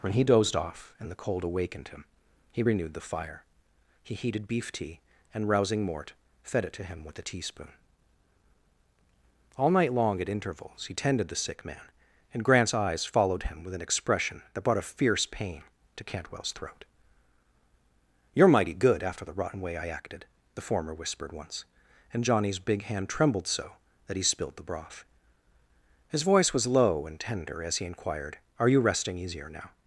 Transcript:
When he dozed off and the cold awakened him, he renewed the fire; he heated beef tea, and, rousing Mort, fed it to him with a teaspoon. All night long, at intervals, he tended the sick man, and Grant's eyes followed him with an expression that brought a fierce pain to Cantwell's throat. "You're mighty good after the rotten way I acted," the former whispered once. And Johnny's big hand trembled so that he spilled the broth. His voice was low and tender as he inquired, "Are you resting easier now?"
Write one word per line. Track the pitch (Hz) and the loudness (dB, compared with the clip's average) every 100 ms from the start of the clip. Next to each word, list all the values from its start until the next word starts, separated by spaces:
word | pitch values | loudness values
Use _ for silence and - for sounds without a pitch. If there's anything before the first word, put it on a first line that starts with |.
When | 98 | 0
he | 104 | 2
dozed | 131 117 104 | 8 8 6
off | 85 85 - - _ | 0 -4 -10 -20 _
and | 85 | -12
the | 90 | -8
cold | - 92 | -4 -2
awakened | 87 90 90 - - | -2 -2 -4 -6 -14
him, | - - _ _ _ _ | -18 -20 _ _ _ _
he | - | 0
renewed | 117 104 80 | 2 2 -2
the | 80 | -8
fire; | - 82 82 73 _ _ _ _ _ _ | -8 -6 -6 -12 _ _ _ _ _ _
he | - 107 | -12 -6
heated | 120 110 104 | -4 -4 -4
beef | 117 - | -4 -4
tea, | - 78 82 _ _ _ | -10 -10 -12 _ _ _
and, | 110 107 | -4 2
rousing | 101 98 107 | 2 2 0
Mort, | 98 76 - - _ _ | -2 -4 -10 -20 _ _
fed | - 127 | -2 -2
it | 90 | -2
to | - | -8
him | 90 85 | -12 -12
with | 78 - | -12 -12
a | |
teaspoon. | - 90 - - 76 - _ _ _ _ _ _ _ _ _ _ _ _ _ _ _ _ _ - | -10 -10 -10 -12 -18 -20 _ _ _ _ _ _ _ _ _ _ _ _ _ _ _ _ _ 0
All | 143 | 4
night | 185 156 | 4 4
long, | 123 110 95 | 4 2 2
at | 92 | -2
intervals, | 104 98 - - - - | -2 -4 -10 -14 -14 -10
he | |
tended | 101 143 131 85 | -2 0 2 0
the | - | -4
sick | - - | -6 -8
man, | 71 71 - _ _ _ _ | -12 -14 -18 _ _ _ _
and | 123 | -2
Grant's | 113 127 110 | 4 6 6
eyes | 117 98 80 | 2 0 -2
followed | - 120 98 92 | 2 4 4 2
him | - 82 | -4 -6
with | 90 | -10
an | 92 | -8
expression | - - - 98 - 98 - | -4 -4 0 0 0 -6 -10
that | - | -2
brought | - 104 | 0 0
a | |
fierce | - - 127 98 - | -2 0 2 2 -2
pain | - 101 78 - _ _ - | -4 -8 -8 -18 _ _ -16
to | |
Cantwell's | - 98 - - - | -8 -8 -8 -10 -10
throat. | - - - - _ _ _ _ _ _ _ _ _ _ _ _ _ _ | -8 -12 -14 -20 _ _ _ _ _ _ _ _ _ _ _ _ _ _
"You're | 135 190 | 6 8
mighty | 123 85 | 8 4
good | 85 127 87 | 4 4 4
after | 92 - | 0 -6
the | - | -8
rotten | 87 90 98 | -6 -6 -4
way | 90 85 | -6 -6
I | 82 | -6
acted," | 80 - - - _ _ | -8 -12 -16 -16 _ _
the | - | -14
former | - 101 80 | -2 -2 -2
whispered | 78 80 - 76 | -8 -8 -8 -10
once. | 80 73 - - _ _ _ _ | -12 -12 -14 -14 _ _ _ _
And | 120 | -2
Johnny's | 117 110 104 90 | 4 4 2 -2
big | 92 104 | 0 -2
hand | - 104 95 | -2 -4 -4
trembled | - 156 101 - | 2 4 4 -2
so | - - - _ _ - | -6 -6 -16 _ _ -8
that | 95 | -2
he | |
spilled | 90 - 76 - | -2 -2 -6 -8
the | |
broth. | 73 80 80 - - _ _ _ _ _ _ _ _ _ _ | -10 -10 -10 -20 -20 _ _ _ _ _ _ _ _ _ _
His | 151 | -2
voice | 170 196 180 | 4 6 6
was | 135 117 | 2 4
low | 131 113 78 | 6 6 4
and | 78 78 | -4 -8
tender | - 107 76 73 | -6 -6 -6 -8
as | 85 - | -4 -4
he | |
inquired, | 87 - 92 76 73 - _ - | -6 -6 -6 -6 -8 -12 _ 0
"Are | 120 | 4
you | 135 | 6
resting | 113 90 - 90 | 4 0 -4 -6
easier | 90 85 73 | -6 -8 -12
now?" | 80 - _ | -14 -16 _